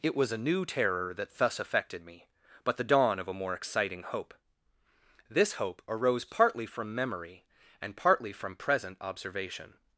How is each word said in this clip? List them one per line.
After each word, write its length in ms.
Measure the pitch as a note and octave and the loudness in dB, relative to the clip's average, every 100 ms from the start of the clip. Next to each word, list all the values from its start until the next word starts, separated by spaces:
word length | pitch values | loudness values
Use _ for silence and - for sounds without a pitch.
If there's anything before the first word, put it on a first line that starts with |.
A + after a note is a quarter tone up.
"It 140 | D#3 | 0
was 160 | C#3 B2+ | 2 0
a 60 | A2+ | 0
new 280 | C3 F#3 | 0 0
terror 480 | F3+ - G#2 F2+ F2+ | -2 0 2 2 -2
that 240 | F2+ G2+ - | -6 -8 0
thus 220 | A#2+ - | 0 0
affected 440 | G2+ A2+ - F2 | 0 -2 -2 -12
me, 240 | E2+ E2+ _ _ _ - | -12 -18 _ _ _ -4
but 140 | - A#2+ | -2 -2
the 60 | |
dawn 360 | B2 C#3 B2 F#2+ | 4 6 6 2
of 80 | F#2 | -4
a 60 | |
more 200 | F#2+ F#2+ | -4 -4
exciting 500 | F2+ - A2+ G2+ F2+ | -6 -4 -2 -2 -4
hope. 300 | - A2 F2 - _ _ _ _ _ _ _ _ _ | -6 -6 -6 -18 _ _ _ _ _ _ _ _ _
This 240 | C#3 G#3 | 2 2
hope 280 | - G2+ F2 - | 2 -4 -4 -6
arose 360 | A2 B2 B2 | 2 2 2
partly 420 | - - A#3 B2+ A2 | -4 4 4 4 -6
from 280 | - G#2+ | -6 -4
memory, 500 | A#2 C3 F#2 E2+ F#2 _ _ - _ | -2 -2 -4 -8 -16 _ _ -20 _
and 160 | G#2 - | -12 0
partly 340 | F3 F#3+ A2 | 4 4 0
from 240 | - G2 | -8 -8
present 420 | F#2 - C#3 F#2 F#2+ | -6 0 0 0 -8
observation. 720 | F#2+ F#2 F#2+ F#2+ F#2+ - - _ _ | -8 -6 -6 -6 -6 -10 -14 _ _